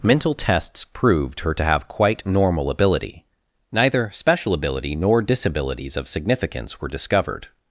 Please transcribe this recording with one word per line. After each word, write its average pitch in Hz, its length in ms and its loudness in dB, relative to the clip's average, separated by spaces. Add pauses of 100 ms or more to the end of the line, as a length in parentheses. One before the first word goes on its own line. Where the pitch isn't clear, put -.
Mental 147 300 2
tests - 500 0
proved 76 580 0
her 80 120 -2
to 78 100 -2
have 76 240 2
quite 104 380 0
normal 92 460 2
ability. 85 520 0 (480)
Neither 120 400 0
special 160 400 0
ability 71 440 -2
nor 101 260 2
disabilities 71 760 -2
of 67 120 -4
significance 80 720 -4
were 73 60 -8
discovered. - 640 -2 (200)